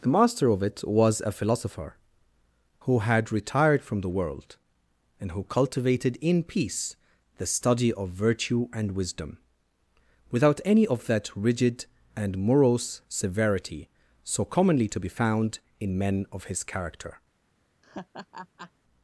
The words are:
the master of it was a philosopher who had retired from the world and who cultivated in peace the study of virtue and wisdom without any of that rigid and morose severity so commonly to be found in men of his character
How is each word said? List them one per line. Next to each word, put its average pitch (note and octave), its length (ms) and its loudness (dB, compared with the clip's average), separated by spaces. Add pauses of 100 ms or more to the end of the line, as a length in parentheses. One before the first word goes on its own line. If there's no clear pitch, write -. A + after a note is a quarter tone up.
the - 80 0
master F#3 400 4
of G2 140 2
it G#2 200 -4
was A2 380 4
a G#2+ 100 -2
philosopher - 640 -4 (840)
who B2+ 180 2
had A2+ 320 0
retired C#3 520 2
from G#2 180 -4
the F#2 80 -4
world F2 480 -6 (640)
and G2 120 -10
who F#2+ 120 -8
cultivated B2+ 800 0
in F3 200 2
peace - 540 -6 (420)
the F#2+ 80 -6
study A#2+ 480 2
of G2 160 -6
virtue A2+ 640 0
and G#2 220 -4
wisdom F2 420 -6 (960)
without C#3+ 340 4
any G#3+ 220 6
of A#2+ 180 -2
that A2+ 300 0
rigid A#2+ 500 0 (300)
and G2+ 200 -4
morose A#2+ 760 2
severity G2 800 -4 (340)
so - 200 -4
commonly D#3+ 440 2
to - 120 -6
be F2+ 100 -6
found A2 500 -2 (200)
in F#2+ 200 -4
men G2 320 0
of G2 140 -12
his - 180 -8
character - 560 -10 (1800)